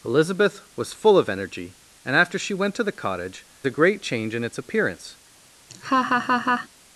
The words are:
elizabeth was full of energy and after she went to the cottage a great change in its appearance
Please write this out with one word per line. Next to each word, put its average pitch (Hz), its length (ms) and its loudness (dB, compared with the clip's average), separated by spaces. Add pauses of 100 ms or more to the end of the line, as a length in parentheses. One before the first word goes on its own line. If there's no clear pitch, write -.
elizabeth 170 600 2 (120)
was - 180 -6
full 214 220 6
of 139 140 6
energy 95 460 -8 (280)
and 127 120 -4
after 175 240 2
she - 160 -4
went 196 180 -2
to 240 100 -4
the 202 80 -2
cottage 92 540 -6 (220)
a 127 40 0
great 180 320 2
change 110 320 -6
in 117 120 -4
its 113 120 -8
appearance 139 640 -4 (1800)